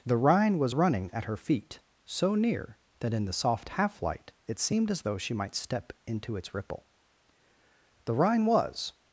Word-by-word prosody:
The 120 -1 +3
Rhine 180 - +6
was 130 -4 +1
running 140 - +2
at 115 -3 -5
her 110 +1 -4
feet, 85 - -2 0.3
so 185 +4 +1
near, 215 - 0 0.2
that 120 -1 -2
in 110 -2 0
the 95 - -6
soft 115 +6 +1
half 205 +1 -1
light - - -5 0.2
it - - -6
seemed 220 0 +3
as 185 -6 -1
though 105 -1 -3
she 95 - -4
might 100 -3 -4
step - - -4
into 110 -1 -5
its 90 - -8
ripple. - - -8 1.2
The 115 - -1
Rhine 215 - +4
was 225 -1 +2
125 Hz, 185 wpm, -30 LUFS, -, 1.2 s, Rhine